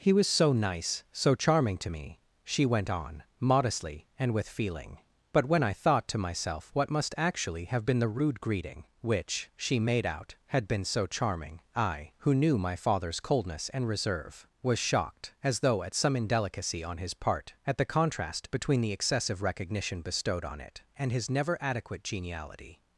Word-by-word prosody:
He 195 - +6
was 200 -2 +6
so 160 -4 +6
nice, 95 -9 0
so 135 - +4
charming 130 - +4
to - - -6
me," 75 -5 -11 0.2
she 145 - +3
went 115 -6 +2
on, - - -5
modestly 120 - +2
and 125 -3 +1
with 105 -2 -1
feeling. 90 - -6 0.3
But - - +5
when 170 +1 +5
I 110 -8 +2
thought 145 - +3
to 105 -5 -2
myself 85 -1 -4
what 140 0 +2
must 150 0 0
actually 155 - -1
have 120 +1 -2
been 125 0 +3
the 115 -2 +1
rude 145 -4 +1
greeting 105 -6 -4 0.2
(which, - - -1
she 130 - +1
made 120 +1 +2
out, 85 -4 -5 0.2
had 100 - +1
been 100 -5 -1
so 100 - +1
charming), 85 -6 -3 0.2
I, 90 -10 -2
who 145 - +3
knew 145 +1 +5
my 90 -2 -2
father's 90 -4 0
coldness 80 -4 -1
and 130 -4 -1
reserve, 105 -3 -3 0.2
was - - +2
shocked, - - 0
as 135 -6 +2
though 130 -3 +3
at - - -8
some 150 -4 +4
indelicacy 100 -6 -1
on 85 +1 -7
his 90 -2 -5
part, - - -2
at 140 - 0
the 140 - +1
contrast 160 -1 0
between 135 0 +2
the 110 -3 0
excessive 110 -2 +1
recognition 95 -1 -3
bestowed 90 0 -2
on 75 +1 -9
it - - -15 0.2
and 135 -3 -2
his 120 -2 -1
never 145 +6 +1
adequate 130 -5 -4
geniality. 85 -7 -8
110 Hz, 185 wpm, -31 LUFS, 90-135 Hz, 0.3 s, He